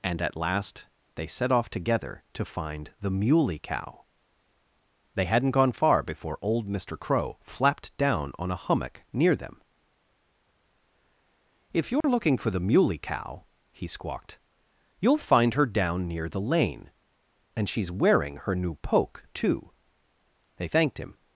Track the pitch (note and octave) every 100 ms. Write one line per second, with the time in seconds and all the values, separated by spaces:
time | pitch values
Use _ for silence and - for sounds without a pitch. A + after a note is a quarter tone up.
0 | F#2 E2+ E2 D#2+ E2 F#2+ G2+ - - _
1 | _ - D#2+ - B2 B2 A2+ G2 F2 A2+
2 | C2+ - _ - - - D#2 D2+ D2 _
3 | G2+ F#2+ A2 E3 B2 D#2 - B1 - -
4 | _ _ _ _ _ _ _ _ _ _
5 | _ - F2+ A#2 C3+ B2+ C3 - D#3 F#2+
6 | C#2+ D2+ D#2+ D2+ G2+ A#2 G2+ G2+ - A#2+
7 | - C3 C2+ - - - C3+ C3+ - -
8 | C#3 G2 C#2+ - F2+ F2+ - C#3+ C2 -
9 | _ A#2 F3 C#3 - - _ _ _ _
10 | _ _ _ _ _ _ _ _ _ _
11 | _ _ _ _ _ _ _ E3 - C4+
12 | D4+ A#3+ D#3+ B2+ A2+ F#2 F#2 D3+ D3 D#2+
13 | - D#2+ - - _ _ _ - E2+ -
14 | D#2+ C2+ - - _ _ _ _ _ _
15 | G#3 D4+ - B2 A#2+ A#2+ C3+ G2+ F2+ F2+
16 | F2 E2 D#2+ G2 G#2+ E3 G2+ A#1+ G1+ _
17 | _ _ _ _ _ - G#2 - F2+ F2+
18 | F3+ D#3+ C#2+ C#2+ - F2+ F2+ D#2 - G#3+
19 | - - - - G#3+ E2 - _ _ _
20 | _ _ _ _ _ _ F2 D#3+ D#3 -
21 | F#2+ - _